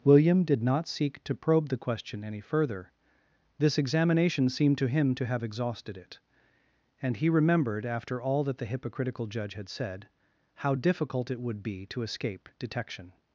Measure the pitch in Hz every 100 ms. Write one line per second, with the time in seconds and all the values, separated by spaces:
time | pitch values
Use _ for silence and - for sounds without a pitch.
0 | 135 143 160 185 160 131 120 139 170 -
1 | 143 - - 135 - 160 147 127 - 110
2 | - 104 107 107 - 151 147 95 92 _
3 | _ _ _ _ _ - 147 - 135 160
4 | 170 165 175 - 127 - 147 139 135 147
5 | 139 127 117 123 113 107 120 113 - 92
6 | 85 - _ _ _ _ _ _ _ _
7 | 131 107 160 160 156 170 123 107 117 117
8 | - 127 131 139 139 127 107 127 120 -
9 | 127 127 113 110 104 98 101 - 113 95
10 | - _ _ _ _ - 143 135 170 180
11 | 143 127 123 123 123 104 101 95 98 127
12 | 110 - 120 95 - _ 117 127 - -
13 | 90 _ _